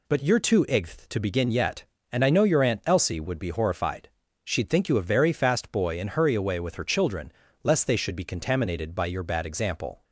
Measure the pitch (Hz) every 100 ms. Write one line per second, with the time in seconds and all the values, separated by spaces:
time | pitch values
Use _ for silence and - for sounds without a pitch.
0 | _ 143 139 226 - 220 139 123 85 -
1 | - 117 101 127 123 117 95 - - _
2 | _ 120 135 170 214 156 131 107 - 180
3 | - 82 82 85 90 82 110 87 80 -
4 | - _ _ _ - - 107 175 180 120
5 | 90 107 160 160 127 123 - 107 87 82
6 | 101 - 160 110 95 90 85 - 82 -
7 | 175 90 71 _ _ _ - 156 - 117
8 | - 90 87 90 - 131 104 85 82 87
9 | 90 92 87 82 82 76 104 - 67 -
10 | _